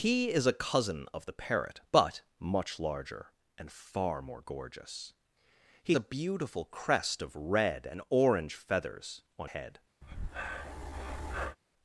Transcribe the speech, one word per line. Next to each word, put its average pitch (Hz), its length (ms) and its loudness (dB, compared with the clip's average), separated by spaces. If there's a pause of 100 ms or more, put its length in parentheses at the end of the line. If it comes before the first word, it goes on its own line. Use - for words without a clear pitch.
He 247 300 4
is 143 160 4
a - 160 2
cousin 98 500 0
of - 140 -8
the - 60 -10
parrot, - 480 -2 (100)
but 104 320 6 (160)
much 90 400 0
larger, 71 480 -4 (280)
and 78 160 -14
far 85 520 -2
more 62 180 -10
gorgeous. - 720 -10 (720)
He 180 120 4
a 120 160 2
beautiful 151 540 -2
crest - 580 2
of 73 120 -8
red 82 520 2
and 85 240 -8
orange 120 440 6
feathers - 680 -4 (160)
on 73 160 -8
head. 65 240 -10 (2000)